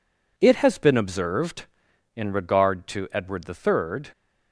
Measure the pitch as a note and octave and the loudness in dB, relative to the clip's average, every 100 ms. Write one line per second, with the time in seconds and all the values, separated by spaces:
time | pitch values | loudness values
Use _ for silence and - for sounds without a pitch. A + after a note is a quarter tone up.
0 | _ _ _ _ A3+ B3 C#4 - D3+ B2 | _ _ _ _ 4 6 2 4 2 2
1 | F#2+ F#2+ F2 G2 E3+ - - _ _ _ | -2 -4 -4 -4 -6 -10 -20 _ _ _
2 | _ - G#2 G2 E2+ G2 G2 F#2 - G#2 | _ -8 -4 -4 2 4 4 0 -8 -10
3 | F#2+ G#2 F#2+ F#2+ - - G#3 D#3+ E2 A2 | -6 -8 -6 -10 -10 -4 -2 0 -2 -8
4 | D3 _ _ _ _ | -10 _ _ _ _